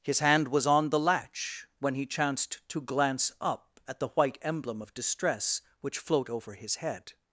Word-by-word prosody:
His 140 0 +3
hand 150 0 +6
was 145 +2 +2
on 150 +1 +5
the 155 - +3
latch, 180 +4 0
when 140 -1 0
he 140 +1 -3
chanced 140 0 -1
to 160 - -4
glance 135 -1 +2
up - - -4
at - - -9
the - - -2
white 145 -4 +2
emblem 140 -8 -4
of 105 -1 -13
distress - - +1 0.2
which 140 - -4
float 140 -7 0
over 115 -3 -7
his 105 +2 -2
head. - - -7
140 Hz, 190 wpm, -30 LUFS, 130-150 Hz, 0.2 s, hand